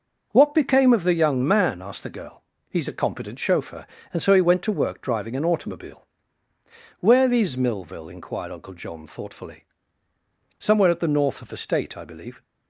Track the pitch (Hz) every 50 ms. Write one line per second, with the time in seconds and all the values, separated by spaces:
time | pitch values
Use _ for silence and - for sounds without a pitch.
0 | _ _ _ _ _ _ - 247 294 285 294 320 277 - 269 269 269 254 240 202
1 | 165 180 175 160 160 151 139 127 127 151 202 214 190 143 98 87 90 98 95 -
2 | - 98 85 98 85 - - - _ _ _ _ _ _ - 175 139 147 135 -
3 | - 113 92 - 110 101 120 - - - 185 156 - - - 80 78 _ - -
4 | - _ - 170 - 196 196 190 180 170 180 175 - 220 202 156 131 92 92 -
5 | - 131 120 107 98 113 117 135 151 170 170 - - 107 95 85 - 76 69 -
6 | _ _ _ _ _ _ _ _ _ _ _ _ _ _ - - - - _ _
7 | - 196 247 254 262 254 247 240 214 160 127 127 127 123 110 98 87 - 92 85
8 | 80 82 87 90 82 - 117 101 90 87 90 85 - 95 92 87 - 104 85 80
9 | 78 78 - - 104 101 - - 87 82 78 - _ _ _ _ _ _ _ _
10 | _ _ _ _ _ _ _ _ _ _ _ _ - - 214 214 196 175 175 170
11 | 175 156 147 147 143 139 - - 117 - 110 - - - 175 151 107 - - 95
12 | 82 78 82 80 87 120 127 - _ _ _ _ _